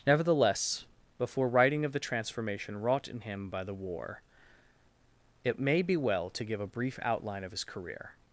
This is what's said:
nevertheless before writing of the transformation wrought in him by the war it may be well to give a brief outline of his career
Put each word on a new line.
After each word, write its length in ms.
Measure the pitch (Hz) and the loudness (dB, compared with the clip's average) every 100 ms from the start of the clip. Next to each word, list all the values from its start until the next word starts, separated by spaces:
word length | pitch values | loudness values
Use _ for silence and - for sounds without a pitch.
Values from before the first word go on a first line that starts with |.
| - | 6
nevertheless 760 | 151 170 151 110 98 - - - - _ - | 6 6 6 6 4 -2 -4 -8 -20 _ -6
before 280 | 123 - 127 | -4 2 4
writing 380 | 123 131 151 | 6 6 4
of 80 | 151 | -2
the 60 | 139 | -2
transformation 800 | - 120 110 - 110 101 - 104 | -2 -4 -4 -4 -4 -4 -6 -4
wrought 260 | 113 135 - | 0 0 -2
in 120 | 120 | -10
him 320 | 107 101 98 | -8 -8 -6
by 160 | 95 | -6
the 100 | 95 | -6
war 480 | 98 95 82 57 - _ _ - - _ _ _ _ _ _ _ _ | -8 -6 -6 -8 -12 _ _ -20 -20 _ _ _ _ _ _ _ _
it 160 | 123 113 | -4 -2
may 240 | 139 165 | 2 2
be 140 | 180 175 | 2 2
well 340 | 127 92 90 | 2 0 -2
to 140 | - | -6
give 160 | 110 107 | -6 -4
a 60 | 101 | -4
brief 320 | 117 127 - | -4 -4 -2
outline 400 | 117 113 107 98 | -2 -2 -4 -6
of 80 | 92 | -8
his 140 | 85 | -8
career 460 | - 104 87 - - - _ | -10 -10 -10 -12 -14 -18 _